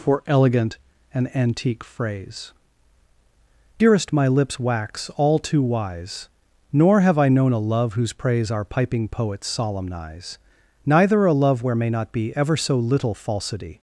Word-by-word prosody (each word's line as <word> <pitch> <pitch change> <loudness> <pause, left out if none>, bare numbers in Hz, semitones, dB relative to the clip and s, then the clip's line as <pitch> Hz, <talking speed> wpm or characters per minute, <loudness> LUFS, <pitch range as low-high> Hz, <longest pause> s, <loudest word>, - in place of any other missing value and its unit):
For 140 -3 0
elegant 125 -5 +2 0.4
and 125 -1 -2
antique 120 -2 -2
phrase. 105 -5 -9 1.2
Dearest, 220 -6 +4
my 145 -3 +2
lips 135 +1 +1
wax 120 -3 -4
all 150 +1 +3
too 155 -1 0
wise; 100 -7 -5 0.5
Nor 185 +8 +6
have 185 -4 +4
I 140 -2 +5
known 130 -1 +4
a 115 - -1
love 115 +1 -1
whose 115 -1 -2
praise 120 -3 -2
Our 105 -3 -4
piping 120 0 -3
poets 105 -3 -6
solemnize, 90 -6 -7 0.5
Neither 195 +7 +5
a 170 - +4
love 140 -3 +2
where 125 -2 -1
may 115 0 -1
not 115 -1 -4
be 115 -1 -4
Ever 145 +3 0
so 140 -2 0
little 120 -1 0
falsity. 100 -1 -8
125 Hz, 150 wpm, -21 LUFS, 110-140 Hz, 1.2 s, Nor